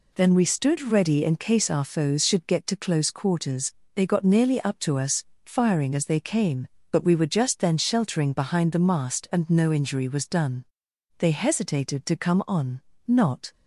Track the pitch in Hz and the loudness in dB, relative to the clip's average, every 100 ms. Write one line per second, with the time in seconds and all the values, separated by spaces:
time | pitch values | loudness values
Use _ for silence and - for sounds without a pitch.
0 | _ - 185 180 175 - 269 320 262 214 | _ 2 4 6 4 2 0 0 0 2
1 | 165 147 156 165 - 226 - 151 139 - | 2 2 2 -2 0 0 2 -2 -2 -2
2 | 143 147 - 190 - 175 - 196 - 160 | 0 0 0 0 0 -4 -2 -6 0 0
3 | 151 - 202 170 143 131 - _ _ - | 0 -2 -2 -2 -2 -4 -6 _ _ -4
4 | 190 202 190 208 254 262 202 - - 135 | 0 2 4 4 2 0 -2 -4 -2 -2
5 | 135 - - - - - 233 175 135 143 | -2 -4 -8 -20 -6 -2 2 2 0 -2
6 | - 156 - 220 196 127 - - _ 165 | -2 -2 -2 -2 0 -2 -8 -16 _ 0
7 | 180 170 156 202 254 - 180 160 - 233 | 2 2 2 0 0 0 0 0 0 -2
8 | 220 - 143 139 135 175 170 170 180 170 | -2 -2 -2 -2 -2 0 0 2 0 0
9 | 127 - - 180 160 165 160 156 139 135 | -2 -8 -4 -4 2 2 2 0 -2 -2
10 | 131 143 - 175 143 127 - _ _ _ | -2 -4 -2 -2 -2 -4 -12 _ _ _
11 | _ _ 170 151 233 330 190 147 135 143 | _ _ -2 0 0 -2 -2 -2 -2 -6
12 | - 165 175 185 - 185 131 127 _ _ | -4 -2 0 0 0 -2 -2 -6 _ _
13 | - 247 170 123 - _ | 0 2 2 -2 -12 _